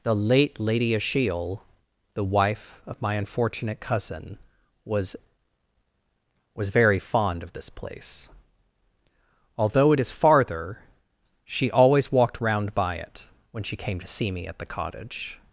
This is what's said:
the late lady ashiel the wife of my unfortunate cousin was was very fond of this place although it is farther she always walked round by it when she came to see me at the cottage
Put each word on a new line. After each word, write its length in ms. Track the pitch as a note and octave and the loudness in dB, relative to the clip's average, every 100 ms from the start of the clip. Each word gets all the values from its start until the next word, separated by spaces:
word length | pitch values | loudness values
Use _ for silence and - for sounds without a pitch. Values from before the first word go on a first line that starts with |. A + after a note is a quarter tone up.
the 120 | A#2+ | 0
late 440 | G#2 G#2 C3 C#3+ - | 0 4 4 4 0
lady 340 | G#2+ A#2 A#2 | -2 0 0
ashiel 640 | A2 - C#3+ A#2 F2 E2+ G2 _ _ _ _ _ | -2 -2 -2 0 -2 -6 -8 _ _ _ _ _
the 80 | - | -6
wife 580 | G2 G2 G2 G#2+ - - - | 0 2 2 0 -12 -20 -16
of 120 | - | -8
my 140 | G#2 | -4
unfortunate 680 | G#2 G#2 - A#2 - A2 G#2 | -4 -4 -2 -2 -2 -8 -8
cousin 600 | - A2 - E2 E2 G#2 - _ _ _ | -4 -2 -2 -8 -12 -16 -20 _ _ _
was 320 | - G#2 F#2+ - _ _ _ _ _ _ _ _ _ _ _ _ _ | -4 -2 -2 -8 _ _ _ _ _ _ _ _ _ _ _ _ _
was 140 | - G2 | -8 0
very 280 | A#2 A2 F#2+ | 4 4 4
fond 460 | - A#2+ G2+ E2+ | 0 0 0 -4
of 100 | F2 | -10
this 160 | - - | -10 -10
place 580 | - - - - - - - _ _ _ _ _ _ _ _ _ _ _ - | -10 -14 -12 -10 -10 -12 -20 _ _ _ _ _ _ _ _ _ _ _ -2
although 320 | G#2+ C3+ D3 | 2 6 6
it 80 | C#3+ | 6
is 120 | A#2+ | 2
farther 680 | - D#3 D3+ B2 E2 E2+ A#2 - _ _ _ _ _ | 2 6 6 4 -4 -10 -14 -18 _ _ _ _ _
she 240 | _ - C3 | _ -4 0
always 440 | B2+ B2+ C#3+ - | 6 6 6 2
walked 280 | C3 A#2 - | 2 2 0
round 320 | A2+ G#2+ G#2 | -2 0 0
by 200 | G#2 F2+ | -2 -2
it 320 | E2+ E2 - - _ _ | -4 -10 -14 -20 _ _
when 140 | A2+ | -10
she 100 | G2+ | -8
came 240 | A2 - F2+ | -8 -6 -6
to 80 | - | -4
see 240 | - G#2+ | -2 -2
me 160 | F#2 E2+ | -4 -10
at 120 | - | -12
the 80 | E2+ | -10
cottage 760 | - E2 - - - - - _ | -8 -8 -8 -12 -12 -12 -16 _